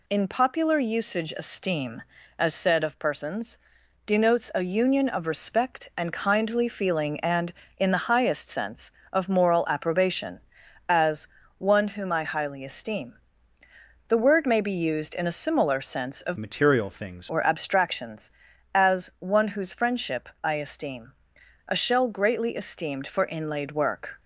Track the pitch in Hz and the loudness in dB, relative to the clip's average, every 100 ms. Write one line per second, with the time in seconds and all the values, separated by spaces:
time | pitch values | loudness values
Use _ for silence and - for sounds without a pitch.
0 | _ 202 190 - 262 320 320 311 233 226 | _ 0 0 2 2 2 2 2 2 0
1 | 220 180 160 - - - 190 165 127 113 | -2 -2 -4 -6 -4 -4 -2 -2 -4 -8
2 | - - - - 165 - 185 165 156 - | -16 -20 -20 -2 0 2 2 2 0 -2
3 | 151 143 147 202 233 - _ _ _ _ | -2 -2 -4 -6 -8 -10 _ _ _ _
4 | - 208 226 240 - 190 180 202 254 277 | 0 4 4 4 0 -2 -2 0 2 2
5 | 269 175 160 156 - 220 254 - - - | 2 0 -2 -2 0 0 -2 -6 -12 -6
6 | 170 - 196 208 220 233 240 - 190 160 | -6 -2 0 0 2 0 -2 0 0 0
7 | 147 151 170 175 170 - - _ 190 185 | -2 -2 0 0 -2 -10 -20 _ 0 2
8 | - 240 240 147 - - 104 - - _ | 2 2 2 0 -2 -4 -4 -6 -10 _
9 | - 190 180 185 180 170 - 151 165 165 | -4 -4 2 4 4 4 2 -2 0 2
10 | 185 - 98 92 _ - - - - 175 | 2 0 -6 -12 _ -20 -20 -16 0 2
11 | 156 151 - _ _ _ 190 208 208 208 | 4 0 -6 _ _ _ 2 4 2 -4
12 | 190 165 151 156 147 139 135 - - 202 | -2 -2 -2 -4 -4 -6 -6 -6 -4 -6
13 | 123 - _ _ _ _ - - - _ | -8 -16 _ _ _ _ -20 -20 -20 _
14 | _ 226 247 320 294 226 202 185 165 156 | _ 4 6 4 4 0 0 0 0 0
15 | 151 - 175 170 - 320 165 135 - 143 | -4 -2 0 0 2 2 2 2 -2 -4
16 | 127 - - 180 110 - 147 131 101 - | -4 -4 -4 -6 -8 2 4 4 2 -8
17 | 98 90 - 160 151 160 - 190 175 - | -10 -10 -4 0 0 0 0 0 0 -4
18 | 113 110 - _ - _ _ 190 190 185 | -8 -12 -16 _ -20 _ _ 4 4 4
19 | - _ 185 208 214 202 185 - 240 247 | -4 _ 2 2 2 -4 -6 -2 -2 0
20 | - 123 - _ 156 151 143 - 147 127 | -4 -6 -8 _ -4 -2 -4 -6 -8 -10
21 | 113 _ _ _ - _ - 190 - 247 | -16 _ _ _ -20 _ -4 -2 2 2
22 | 254 196 208 226 233 - 190 - 160 135 | 2 2 2 2 -2 -2 -4 -4 -4 -4
23 | 139 - 185 160 156 147 143 151 139 95 | -4 -2 -2 -2 -4 -4 -4 0 0 -2
24 | - - | -10 -14